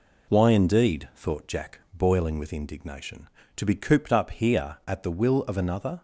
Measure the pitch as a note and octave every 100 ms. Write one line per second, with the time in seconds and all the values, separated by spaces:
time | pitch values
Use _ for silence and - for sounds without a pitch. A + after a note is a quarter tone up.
0 | _ _ _ G#2 A2+ G#2+ F#2 G#2+ A#2+ D2
1 | - _ - D2+ - D#2+ C#2+ - _ E2+
2 | F#2 F#2 E2 D#2 D2+ D#2 D2 D2+ D2 C2+
3 | - - - _ _ - G#2 G2+ - D3
4 | - A#2 - - A2+ G#2+ D2 - - F#2+
5 | F2+ F2 A#2+ C3+ - F#2+ F2+ F#2+ C3+ F3